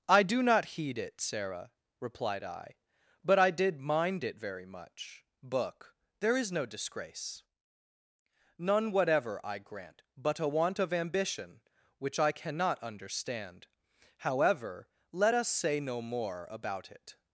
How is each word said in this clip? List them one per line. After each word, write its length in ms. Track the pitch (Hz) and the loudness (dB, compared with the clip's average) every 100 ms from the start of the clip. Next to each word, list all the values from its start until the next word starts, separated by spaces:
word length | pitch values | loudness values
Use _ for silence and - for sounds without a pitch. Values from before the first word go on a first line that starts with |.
| - | 8
I 140 | 196 | 6
do 180 | 185 247 | 8 4
not 220 | 247 220 | 6 4
heed 320 | - - 147 117 | 4 -6 -4 -4
it, 240 | 95 - | -6 -6
Sarah," 500 | - 110 98 90 104 _ _ _ | -6 -4 -4 -6 -12 _ _ _
replied 440 | 120 - 117 98 | -10 -4 -4 -2
I 320 | 95 87 - - _ _ _ _ | -6 -10 -12 -18 _ _ _ _
(but 160 | 165 190 | 4 6
I 120 | 185 | 6
did 280 | 165 190 147 | 4 0 0
mind 440 | 139 151 175 190 | 0 2 2 -2
it 140 | 117 104 | -4 -4
very 260 | 104 95 | -8 -8
much);" 600 | 92 92 85 - - - _ _ | -12 -14 -14 -16 -16 -16 _ _
book 520 | 131 127 95 _ - _ _ _ | -4 -2 -2 _ -20 _ _ _
there 180 | 214 254 | 0 0
is 140 | 214 | 0
no 140 | 175 | -2
disgrace."" 760 | 120 107 - - 82 - - - _ _ _ _ _ _ _ _ _ _ _ - | -4 -6 -8 -8 -10 -10 -12 -12 _ _ _ _ _ _ _ _ _ _ _ -6
None 340 | 175 208 220 | 2 2 4
whatever, 520 | 196 165 156 117 98 | 2 4 4 2 -6
I 140 | 101 101 | -6 -8
grant; 440 | 101 104 87 - _ - | -8 -12 -12 -20 _ -2
but 220 | 139 151 | -2 0
a 80 | 151 | 0
want 320 | 151 170 196 | 2 0 0
of 140 | 180 | 0
ambition, 680 | 170 170 190 196 - 87 110 _ _ _ _ | 0 0 0 -2 -4 -10 -16 _ _ _ _
which 220 | 135 - | -4 2
I 120 | 151 | 2
cannot 500 | - - 151 180 143 | 0 -8 -2 -2 -2
understand. 840 | 117 104 - - - 120 98 90 - _ _ _ - _ | -6 -10 -8 -8 -6 -6 -8 -14 -20 _ _ _ -20 _
However, 680 | 156 131 165 160 107 90 - _ _ | -2 4 4 2 -4 -10 -16 _ _
let 240 | 175 208 | 2 4
us 140 | 240 233 | 4 0
say 320 | - 165 147 | 0 0 0
no 220 | 139 120 | -2 -4
more 460 | 117 120 107 90 87 | -4 -4 -4 -6 -10
about 420 | 110 113 95 - | -8 -6 -6 -10
it." 260 | 101 - - _ | -20 -20 -20 _